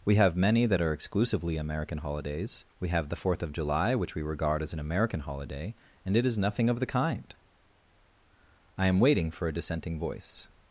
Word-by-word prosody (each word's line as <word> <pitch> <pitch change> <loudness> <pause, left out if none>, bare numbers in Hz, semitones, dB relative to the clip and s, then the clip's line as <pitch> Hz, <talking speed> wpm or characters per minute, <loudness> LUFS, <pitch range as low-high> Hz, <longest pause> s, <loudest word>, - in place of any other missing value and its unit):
We 105 - +4
have 95 -5 +6
many 110 +6 +5
that 100 -6 +3
are 80 -2 +2
exclusively 85 0 0
American 75 0 -4
holidays. 75 -1 -3
We 90 - -3
have 85 -4 0
the - - -3
Fourth 90 -2 -1
of 80 - -4
July, 75 0 +1
which - - -2
we 80 - -3
regard 75 0 -1
as 75 - -3
an 80 - -5
American 85 +7 0
holiday, 70 +7 -8 0.3
and 95 +3 +1
it 120 - +4
is 120 -3 +2
nothing 105 +4 +2
of 120 0 +1
the 130 - -1
kind. - - -1 1.4
I 95 - +3
am 95 0 +4
waiting 110 - +5
for 80 +2 -4
a 80 - -2
dissenting 80 0 -2
voice. - - -2
85 Hz, 195 wpm, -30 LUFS, 75-100 Hz, 1.4 s, have